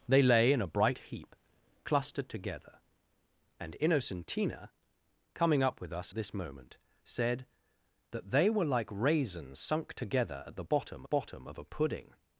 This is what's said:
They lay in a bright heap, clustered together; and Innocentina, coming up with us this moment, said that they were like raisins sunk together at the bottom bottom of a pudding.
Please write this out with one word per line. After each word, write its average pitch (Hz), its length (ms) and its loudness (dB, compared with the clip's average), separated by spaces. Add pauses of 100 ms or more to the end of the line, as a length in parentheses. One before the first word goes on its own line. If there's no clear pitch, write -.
They 135 140 6
lay 120 300 6
in 135 100 4
a 95 60 0
bright 104 300 4
heap, - 380 -10 (480)
clustered 139 440 0
together; 95 520 -8 (800)
and 82 200 -8
Innocentina, 139 920 -2 (640)
coming 156 260 4
up 131 180 0
with 82 140 -6
us 87 200 -6
this 107 200 -4
moment, 69 440 -8 (260)
said 123 420 -2 (640)
that 92 200 -8
they 160 180 4
were 208 160 0
like 123 240 0
raisins 101 680 0
sunk - 340 -2
together 95 520 -2
at 76 100 -12
the 90 80 -6
bottom - 460 -2
bottom 135 460 -4
of - 100 -10
a 76 60 -10
pudding. 92 500 -4 (240)